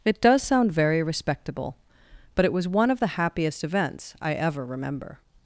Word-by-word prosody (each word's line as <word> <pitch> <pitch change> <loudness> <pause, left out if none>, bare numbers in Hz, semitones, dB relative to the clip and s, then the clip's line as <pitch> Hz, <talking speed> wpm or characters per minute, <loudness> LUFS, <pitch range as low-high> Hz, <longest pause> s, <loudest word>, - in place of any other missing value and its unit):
It 215 -1 +1
does 250 +3 +7
sound 250 -6 +3
very 160 0 +3
respectable, 155 -2 -5 0.6
but 185 - +4
it 185 - +1
was 180 0 -1
one 215 +6 +3
of 260 -1 +1
the 230 - +2
happiest 170 -5 -2
events 180 +3 -3
I 155 -1 -1
ever 155 -3 -2
remember. 135 +2 -8
170 Hz, 175 wpm, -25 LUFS, 155-215 Hz, 0.6 s, does